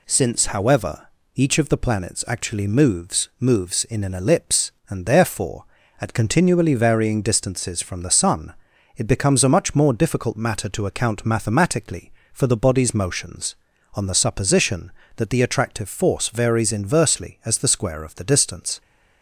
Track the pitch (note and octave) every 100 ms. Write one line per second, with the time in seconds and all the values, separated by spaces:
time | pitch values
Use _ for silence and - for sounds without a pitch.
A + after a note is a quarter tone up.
0 | - - B2 A2+ - G#2+ G#2+ C3+ F2 D2+
1 | - _ _ - C3 - C#3+ D3+ B2+ G#2
2 | F2+ - - A#2+ - G#2+ G2+ A#2 D3 F2
3 | F2+ - - _ B2 A2+ F2+ - - A2
4 | G2 F#2 G2 B2+ _ - - _ _ F#2+
5 | F2 D3+ F3 - E2 G1+ - _ _ _
6 | G#2+ - A2 D#3+ F3+ F3 E3 B2 A#2 A2+
7 | A2 G#2+ G2+ - G2+ F2+ - F2 - F2+
8 | F#2 - F#3+ G2 D#2 - _ _ _ -
9 | A2 C3 C#3+ C3+ C3 E3+ - C#3 D3 A#2
10 | E3 - A#2+ G#2+ A2+ G2+ G#2 - G2 -
11 | A#2+ G2+ A2+ A2 - B2 F3 - - F#2
12 | - - _ - B2+ A#2 C3 B2+ B2 A2
13 | F#2 - - - - - _ _ _ -
14 | G2 F#2 A#2+ - F#2+ F#3 - F2 F2 -
15 | - - A2+ B2 B2 - - - G2+ -
16 | F3 - - A2 A#2+ A#2 A2 G#2+ G2 D3+
17 | D3+ - E2+ - A#2 - - - G2 D#2
18 | D#2 - F2+ C#3+ - E2+ - - _ _
19 | _ _